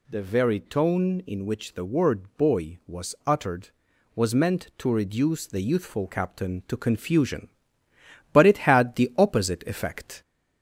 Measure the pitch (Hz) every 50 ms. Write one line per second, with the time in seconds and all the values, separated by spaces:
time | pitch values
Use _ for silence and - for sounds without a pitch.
0 | _ _ 113 104 98 90 104 123 127 120 107 101 - _ - 143 156 170 175 180
1 | 185 185 190 180 185 - 104 98 98 104 107 107 - - _ 92 92 95 113 156
2 | 180 151 117 98 92 - _ - 143 156 123 92 80 78 87 - _ - 87 87
3 | 90 - - _ _ 151 151 147 - 98 87 90 - - _ _ _ _ _ _
4 | _ _ _ 113 117 110 113 131 160 180 185 180 - - _ - - 131 117 110
5 | 104 95 104 113 139 160 165 - - - - 95 92 117 160 180 - - - 110
6 | 95 - - - 92 - _ - 104 92 92 92 - - - - - 123 113 107
7 | - - 165 160 135 - - - - _ _ _ _ _ _ _ _ _ _ _
8 | _ - - - _ _ _ 147 160 196 202 - - 156 135 127 123 120 - -
9 | 123 - - - 196 208 - 117 95 90 87 - - - 104 - - 85 - -
10 | - - - - _ _ _ _ _ _ _ _